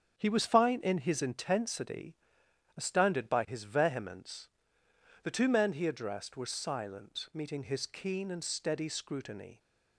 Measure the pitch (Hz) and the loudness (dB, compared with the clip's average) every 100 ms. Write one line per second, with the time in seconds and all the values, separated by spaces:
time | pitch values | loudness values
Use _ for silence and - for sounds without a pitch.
0 | _ _ 214 220 - 226 240 247 185 185 | _ _ 2 2 6 6 6 2 2 2
1 | 131 151 135 120 - 196 226 - - - | 0 0 -2 -4 0 0 0 -6 -6 -8
2 | - - _ _ _ _ _ - - 180 | -10 -18 _ _ _ _ _ -10 0 4
3 | 196 147 117 123 107 120 104 127 160 127 | 4 4 2 2 2 -6 -2 2 4 2
4 | 98 92 - - - _ _ _ _ _ | -8 -12 -14 -16 -16 _ _ _ _ _
5 | _ - 165 175 262 233 208 147 170 135 | _ -10 -6 2 4 6 4 2 -2 -2
6 | 110 101 - 139 123 - - 135 104 98 | -6 -6 -8 -8 -8 -6 -4 -4 -4 -8
7 | 104 - - 160 151 143 135 135 - - | -12 -12 -10 -8 -6 -6 -4 -4 -4 -6
8 | 196 190 196 175 - - 165 156 156 - | -4 -4 -4 -6 -6 -4 -2 -2 -2 -6
9 | - 139 123 104 95 95 _ _ _ | -6 -8 -6 -12 -12 -18 _ _ _